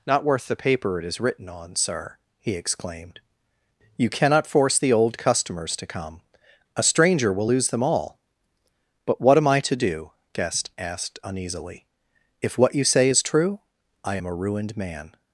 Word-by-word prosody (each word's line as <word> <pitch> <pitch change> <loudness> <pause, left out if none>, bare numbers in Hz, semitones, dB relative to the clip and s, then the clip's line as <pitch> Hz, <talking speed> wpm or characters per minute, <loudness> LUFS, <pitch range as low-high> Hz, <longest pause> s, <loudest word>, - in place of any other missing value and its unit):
"Not 140 - +2
worth 135 -4 0
the - - -3
paper 125 -9 -1
it 85 - -10
is 85 -2 -6
written 115 -5 -4
on, 85 0 -16
sir!" - - -2 0.2
he - - -5
exclaimed. 85 0 -6 0.8
"You 120 -3 +1
cannot 150 +4 +3
force 135 -3 +4
the 140 -3 +1
old 115 +1 +3
customers 100 -10 -1
to - - -10
come. 80 +2 -12 0.5
A - - -1
stranger 160 - +5
will 105 +3 -3
lose 125 +2 +2
them - - -2
all!" - - -2 0.9
"But - - -1
what 135 +3 +7
am 155 -2 +4
I 140 0 +5
to 140 - -1
do?" 80 - -4 0.2
Guest - - -3
asked - - -7
uneasily. 90 -2 -10 0.5
"If - - -4
what 125 +4 +4
you 140 - +1
say 130 0 +5
is 130 -1 +5
true, 185 +7 0 0.4
I 100 0 -4
am 90 -2 -7
a 90 - -6
ruined 105 +4 -5
man." 80 -6 -10
110 Hz, 175 wpm, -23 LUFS, 90-135 Hz, 0.9 s, what